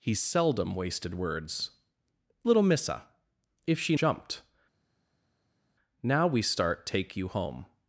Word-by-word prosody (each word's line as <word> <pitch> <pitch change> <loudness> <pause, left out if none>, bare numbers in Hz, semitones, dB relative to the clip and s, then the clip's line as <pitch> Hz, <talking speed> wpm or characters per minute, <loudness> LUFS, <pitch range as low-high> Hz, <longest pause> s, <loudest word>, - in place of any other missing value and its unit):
He 115 - -1
seldom 155 - +2
wasted 90 -1 -4
words." 80 -3 -4 0.7
Little 230 -3 +7
Missa 165 -7 +1 0.6
if 165 -1 +2
she 165 -2 +2
jumped. 155 +1 0 1.6
Now 140 +8 +4
we 120 -9 +2
start 95 -6 +1
take 95 -1 -3
you 95 -1 -4
home. 65 -7 -5
115 Hz, 115 wpm, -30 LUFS, -, 1.6 s, Little